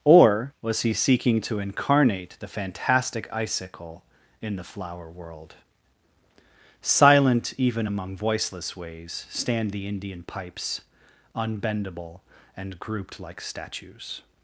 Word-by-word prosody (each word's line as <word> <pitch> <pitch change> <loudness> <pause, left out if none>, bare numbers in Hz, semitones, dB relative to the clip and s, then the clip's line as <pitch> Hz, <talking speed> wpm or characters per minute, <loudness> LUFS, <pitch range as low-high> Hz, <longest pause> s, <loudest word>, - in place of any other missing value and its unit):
Or 140 -6 +8
was 115 -1 -1
he 115 -1 +1
seeking 120 -2 +3
to 110 -1 -3
incarnate 100 -1 +2
the 100 - -10
fantastic 110 +4 -1
icicle 95 -6 -5 0.4
in 105 -2 -5
the 90 - -8
flower 85 -3 -10
world? 80 -2 -15 1.3
Silent 140 -4 +7
even 120 -4 +1
among 100 -2 -5
voiceless 105 -4 -2
ways 85 -1 -10
stand 115 -4 -1
the 100 -1 -6
Indian 100 -3 -7
Pipes, 90 0 -6 0.6
unbendable, 100 -6 -5 0.3
and 95 -2 -10
grouped 110 -3 -8
like - - -12
statues. - - -9
100 Hz, 110 wpm, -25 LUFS, 90-115 Hz, 1.3 s, Or